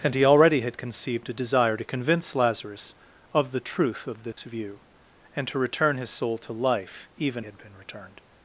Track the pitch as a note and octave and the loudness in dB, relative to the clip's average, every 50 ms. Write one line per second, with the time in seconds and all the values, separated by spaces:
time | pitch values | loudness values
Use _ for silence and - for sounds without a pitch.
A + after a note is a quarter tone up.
0 | - D3 A#2+ C3+ C3+ C3+ D3 D3 D#3+ E3 D#3 C3 A2+ A#2+ - - - B2 A2+ - | 0 0 2 6 6 8 10 10 8 8 6 2 0 -2 -6 -6 -8 -6 -4 -4
1 | - C3 A#2+ A2+ - - A#2 A2+ B2+ A2+ C3+ C3 A#2+ A2+ A2 G#2+ A2 - - B2+ | -2 -2 -4 -4 -4 -6 -6 -4 -2 2 4 4 4 4 2 -2 -6 -6 -6 -4
2 | B2 C#3+ E3 E3+ - - - C3+ B2 A#2+ A2 - - G#2 G#2 G2+ - - - _ | 0 0 0 0 0 -4 0 2 2 2 2 -2 -8 -10 -10 -10 -10 -10 -12 _
3 | - - _ - _ _ - D#3 C#3 B2+ B2+ B2+ - - - - E3 B2 G#2+ - | -20 -20 _ -20 _ _ 0 0 0 0 -4 -6 -6 -4 -2 0 0 0 0 -4
4 | - C3 A2+ A2 A2 A#2+ A2 - - B2 A2+ A2+ G#2+ G2+ G2+ G2+ - _ _ _ | -10 -10 -12 -10 -10 -10 -10 -8 -10 -8 -8 -8 -8 -8 -10 -16 -20 _ _ _
5 | _ _ _ _ _ - - D3+ C3+ - - C3+ B2+ A#2+ - - D#3 D3+ C#3+ B2+ | _ _ _ _ _ -10 -8 -6 -6 -4 -2 -2 -2 -2 0 2 2 2 2 0
6 | B2+ A2+ - - C3 A#2 A2+ A2 - - A#2 A2 B2 C3 B2 G#2 F#2 - - - | -6 -6 -4 -4 -2 -2 -4 -6 -8 -10 -6 -2 0 0 0 0 -2 -10 -14 -16
7 | - - _ - D#3 C#3 B2 A#2+ A2 G#2+ G2+ G2 - G#2 G2+ G2 - - - G#2+ | -16 -18 _ -4 -4 -4 -4 -6 -10 -12 -16 -18 -20 -20 -20 -16 -16 -16 -14 -14
8 | F#2+ F#2 G2 - _ _ _ _ | -18 -18 -20 -20 _ _ _ _